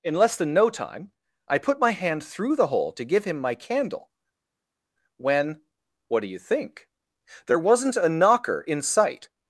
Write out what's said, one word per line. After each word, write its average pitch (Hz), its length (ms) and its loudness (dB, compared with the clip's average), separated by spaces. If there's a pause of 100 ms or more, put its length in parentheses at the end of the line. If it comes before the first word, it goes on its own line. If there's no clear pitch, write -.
In 156 120 -2
less 214 220 4
than 151 160 -2
no 214 160 4
time 160 420 -10 (360)
I 143 100 0
put 277 220 -2
my 240 120 4
hand 165 320 -4
through 262 320 -4
the 202 120 2
hole 90 260 -2
to 123 120 -10
give 190 200 0
him 160 140 -6
my 127 160 -4
candle, - 540 -6 (1080)
when, 143 440 -2 (460)
what 113 140 0
do 101 60 -8
you 92 120 -10
think? - 480 -6 (600)
there - 120 2
wasn't 247 360 2
a 180 120 2
Knocker 190 540 2
in 147 200 -4
sight! - 480 0 (200)